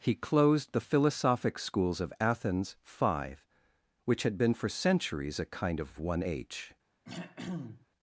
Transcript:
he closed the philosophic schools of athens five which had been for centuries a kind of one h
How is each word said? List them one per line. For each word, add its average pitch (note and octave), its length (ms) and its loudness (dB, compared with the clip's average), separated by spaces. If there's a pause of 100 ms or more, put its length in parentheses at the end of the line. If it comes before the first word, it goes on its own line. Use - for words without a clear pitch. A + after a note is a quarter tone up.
he A#2 140 2
closed D3 560 4
the A2+ 100 0
philosophic C#3 760 2
schools F2+ 420 0
of E2 180 -4
athens G#2+ 640 0
five C#2+ 640 -2 (600)
which A#2+ 180 0
had A2 120 0
been A#2 200 2
for - 120 -4
centuries E2+ 720 0
a E2 60 -2
kind E2+ 340 -4
of D2+ 200 -10
one E2+ 240 -2
h D#2+ 520 -6 (1300)